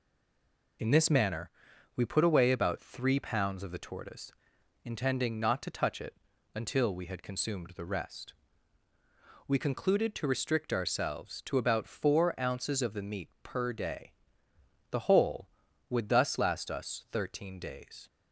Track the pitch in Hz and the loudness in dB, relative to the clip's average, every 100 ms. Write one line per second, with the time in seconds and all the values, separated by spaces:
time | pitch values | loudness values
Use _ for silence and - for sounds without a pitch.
0 | _ _ _ _ _ _ _ _ 110 147 | _ _ _ _ _ _ _ _ 4 4
1 | - 143 101 85 85 _ - - _ - | 6 4 4 0 -8 _ -20 -20 _ -2
2 | 123 - 170 151 123 127 92 - - - | 2 4 6 6 6 4 2 0 -8 -2
3 | 131 135 - 110 98 95 95 87 - 92 | 0 0 0 0 0 -2 -6 -8 -8 -10
4 | 95 - - _ _ _ _ _ 120 117 | -10 -14 -16 _ _ _ _ _ -8 -2
5 | 131 131 123 110 110 127 - - 120 - | -2 0 -2 0 0 0 -4 -2 -2 -2
6 | 76 _ _ _ _ - 117 135 117 90 | -12 _ _ _ _ -8 -2 2 2 0
7 | 87 90 - 98 - 98 85 - 87 95 | -6 -8 -8 -2 -2 -2 -6 -10 -4 -4
8 | - - - _ _ _ _ _ _ _ | -4 -12 -16 _ _ _ _ _ _ _
9 | _ _ - - - 139 147 - - 202 | _ _ -20 -20 -2 0 0 0 0 0
10 | 226 - 139 131 - 156 - 101 90 - | 0 -2 -2 -2 0 -2 0 -4 -2 -2
11 | 82 73 - - - 131 120 113 - - | -2 -4 -10 -14 -2 0 2 0 -2 0
12 | 151 151 170 - 127 127 - 135 120 107 | 2 4 2 0 -4 -2 -4 -2 -2 -4
13 | 101 104 85 _ - 127 123 110 87 76 | -6 -6 -8 _ -8 -4 -4 -2 -4 -6
14 | - _ _ _ _ _ _ _ _ 120 | -12 _ _ _ _ _ _ _ _ -4
15 | - 190 90 71 - _ _ _ _ 123 | 6 6 6 -2 -12 _ _ _ _ -2
16 | 107 123 147 - 98 82 - 76 - - | 4 4 4 2 0 0 -4 -6 -6 -12
17 | _ 113 95 - 98 95 82 69 - - | _ -4 -4 -8 -12 -8 -10 -10 -14 -20
18 | - _ _ | -20 _ _